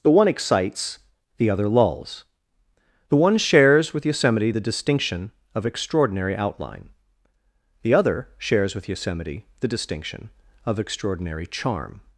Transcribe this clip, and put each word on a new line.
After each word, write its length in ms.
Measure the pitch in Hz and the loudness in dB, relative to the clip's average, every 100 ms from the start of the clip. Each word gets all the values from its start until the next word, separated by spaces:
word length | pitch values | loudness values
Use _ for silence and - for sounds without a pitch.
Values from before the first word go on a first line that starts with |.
The 80 | 151 | 6
one 160 | 170 202 | 6 4
excites, 680 | 143 - 104 95 - - - _ _ _ _ | 0 0 0 0 -6 -10 -12 _ _ _ _
the 140 | 113 | 0
other 180 | 98 104 | 2 2
lulls. 560 | 117 104 73 - - _ _ _ _ _ _ _ _ _ | 4 4 0 -12 -18 _ _ _ _ _ _ _ _ _
The 60 | |
one 220 | 143 175 214 | 4 4 2
shares 560 | - 156 135 147 160 | 4 6 8 6 2
with 100 | 151 | -4
Yosemite 480 | 143 147 131 110 107 | -4 0 2 2 0
the 120 | 110 | -2
distinction 720 | 104 - - 143 - 90 90 _ _ | -4 -4 -2 -2 -2 -8 -10 _ _
of 120 | 110 107 | -6 -6
extraordinary 680 | - - 160 135 95 95 98 | -8 -4 0 0 0 -4 -2
outline, 540 | 104 - 64 50 50 _ _ _ _ _ _ _ _ _ | -4 -6 -12 -12 -20 _ _ _ _ _ _ _ _ _
the 100 | 113 | 2
other 360 | 123 180 85 - _ | 2 2 -4 -10 _
shares 380 | - 110 98 | -2 0 0
with 120 | 98 - | -6 -10
Yosemite 600 | 92 - 85 78 80 _ _ | -8 -6 -8 -8 -12 _ _
the 80 | 127 | -6
distinction 600 | 117 - 80 76 - 107 _ _ _ | -6 -8 -10 -10 -16 -18 _ _ _
of 140 | - 104 | -6 -6
extraordinary 680 | 104 - 104 90 87 78 87 | -6 -6 -6 -6 -6 -8 -10
charm. 540 | - 135 95 53 - _ | -8 -6 -6 -8 -16 _